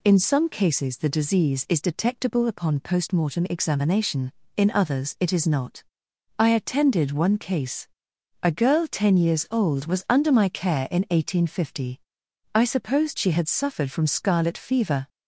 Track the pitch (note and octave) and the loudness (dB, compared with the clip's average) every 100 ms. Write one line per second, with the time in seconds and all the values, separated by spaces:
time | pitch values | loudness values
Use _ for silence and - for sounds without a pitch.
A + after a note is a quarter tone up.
0 | G#3 G3 - C#4+ E4 - F#3 - C3+ - | 6 4 4 0 0 0 0 0 -4 -2
1 | D3+ D#3 D3 F#3+ D3+ C3 - E3 F3+ - | -2 -2 0 2 2 -2 -2 -2 -2 -2
2 | A#3 B3 B3 A#3+ A#3+ - E3 D3 - F3+ | -4 -2 -2 0 -2 -2 -2 -2 0 -2
3 | - F3 D3+ E3+ F3 E3+ - C#3+ C#3+ G3+ | 0 -2 -2 -2 -4 -2 -2 0 0 0
4 | G#3+ C#3 C3 - - - G3+ G#3 E3+ C3+ | -2 -4 -6 -10 -10 0 2 2 0 -2
5 | C3+ - F3+ F3 D#3 D3 B2+ - _ _ | -4 -4 -2 0 0 0 -2 -12 _ _
6 | _ _ _ - A3+ A3+ - C4+ D4 G3+ | _ _ _ 0 2 2 -2 0 2 2
7 | C#3 C#3+ F3+ G#3 - F3+ B2+ - - _ | 0 0 0 0 -2 -4 -4 -8 -14 _
8 | _ _ _ _ F3 D#3 A#3+ D#4 E4 - | _ _ _ _ -2 2 2 2 0 0
9 | G#3 F#3 E3+ D#3+ - A3+ F#3 C#3 D3 F#3 | 4 4 4 0 -2 0 0 0 -2 -4
10 | - C4 D4+ B3 G3 - F#3 D3 C3 F3 | 0 2 4 4 2 0 -2 0 0 -2
11 | - E3+ - F3 E3+ - D#3 - B2+ C3 | 0 0 0 0 0 -2 -6 -4 -8 -8
12 | _ _ _ _ _ A3 A#3+ C4 - C#4+ | _ _ _ _ _ 0 0 -2 -2 0
13 | D#4 - G3 D#3+ D#3 - C#4 - C3+ - | 0 -2 0 0 -2 -4 -4 -4 -4 0
14 | D#3 - G#3 E3+ E3 E3+ - C4 G3+ C#3 | -2 0 0 0 0 -4 -4 -2 0 -2
15 | C3+ _ | -4 _